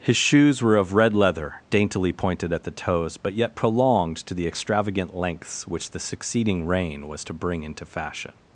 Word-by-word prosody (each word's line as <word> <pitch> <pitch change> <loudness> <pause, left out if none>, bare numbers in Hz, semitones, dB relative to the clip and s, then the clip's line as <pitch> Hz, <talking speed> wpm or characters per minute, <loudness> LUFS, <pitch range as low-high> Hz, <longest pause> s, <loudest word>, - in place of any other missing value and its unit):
His 125 -2 +3
shoes 145 -1 +6
were 110 -2 +6
of 95 -2 +1
red 110 +1 +6
leather, 90 -8 +1
daintily 100 -3 +2
pointed 90 0 -3
at - - -2
the - - -8
toes, 85 -3 -2
but 100 - -5
yet 115 +1 -1
prolonged 115 -8 +2
to 95 - -9
the 90 -2 -3
extravagant 100 0 -2
lengths 90 -2 -6
which - - -6
the - - -9
succeeding 105 -8 -2
reign 80 -5 -2
was 75 0 -9
to - - -9
bring 85 +1 -4
into 75 0 -11
fashion. - - -8
95 Hz, 190 wpm, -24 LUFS, 85-110 Hz, -, shoes